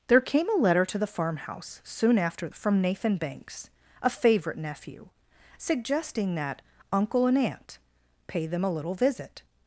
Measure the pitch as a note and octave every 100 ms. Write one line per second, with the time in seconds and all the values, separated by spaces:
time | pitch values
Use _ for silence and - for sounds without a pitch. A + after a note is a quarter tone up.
0 | - B3 B3 C#4+ F4 G#4 G#3 F3 F#3 G3
1 | G#3 - E3 D3+ - F#3 - - - -
2 | A3+ A#3 F3 - E3 - G#3+ G3 F#3 F#3+
3 | A3 G3 D3 - - - - _ _ -
4 | A#3+ - A#3 G#3+ D#3+ - D#3 D3 - -
5 | F3+ _ _ _ - - - C#4+ A3+ C#4+
6 | D#4+ - G3 E3+ C#3+ - _ _ _ G3
7 | G#3+ B3 B3 C4 A3+ B2 - - _ _
8 | _ _ - F3 D#3+ F3 G3 D#3+ D#3 F#3
9 | C4 B3+ C3+ - _ _